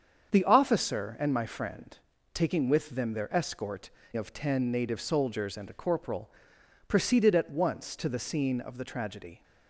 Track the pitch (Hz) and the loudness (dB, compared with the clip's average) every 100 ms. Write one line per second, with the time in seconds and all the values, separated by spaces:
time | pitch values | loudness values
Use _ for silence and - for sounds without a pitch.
0 | _ _ _ 202 185 233 285 214 - 113 | _ _ _ 4 8 6 6 0 0 -4
1 | 101 113 147 127 110 - 107 - - - | -4 -2 0 0 -2 -6 -6 -8 -18 -20
2 | _ _ _ - 165 175 127 143 - 127 | _ _ _ -2 0 2 4 2 2 -4
3 | 120 107 104 175 - - 104 98 - - | -2 -2 0 0 -2 -6 -6 -6 -12 -20
4 | - 113 104 - 147 135 123 123 117 110 | -8 -6 -6 -6 -2 0 0 0 -2 -4
5 | - 156 135 110 101 104 95 - - 165 | 0 0 0 -2 -4 -6 -12 -6 -2 -2
6 | - 95 - - _ _ _ _ _ 196 | -2 -6 -8 -20 _ _ _ _ _ 0
7 | - 247 208 170 - 147 175 110 - - | 4 6 6 4 0 -2 -2 -2 -10 -2
8 | 151 120 - 156 135 123 - 120 127 127 | -2 0 -4 -2 0 -2 -4 -10 -8 -6
9 | 107 101 90 87 _ _ | -6 -8 -14 -16 _ _